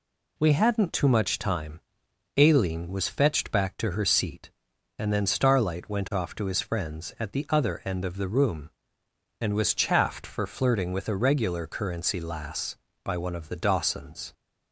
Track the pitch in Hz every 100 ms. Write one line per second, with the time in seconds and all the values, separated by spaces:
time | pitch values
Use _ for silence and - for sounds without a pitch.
0 | _ _ _ _ 156 147 226 226 196 -
1 | 139 120 110 - 104 87 76 78 _ _
2 | _ _ _ - 151 147 90 82 87 95
3 | - - 147 - - 104 98 - 107 90
4 | 101 - 85 - - _ _ _ _ -
5 | 107 104 101 - 135 135 95 85 - 101
6 | 98 98 87 - 98 92 - 110 78 78
7 | - - 110 135 - 151 113 85 98 92
8 | 92 90 95 113 131 80 76 _ _ _
9 | _ _ _ _ 107 104 104 - - 170
10 | 95 - - - 101 - 127 110 90 95
11 | - 98 127 147 104 87 80 - 98 85
12 | - 90 82 80 76 - - - _ _
13 | - 87 90 87 78 82 104 92 - -
14 | 76 78 - _ _ _ _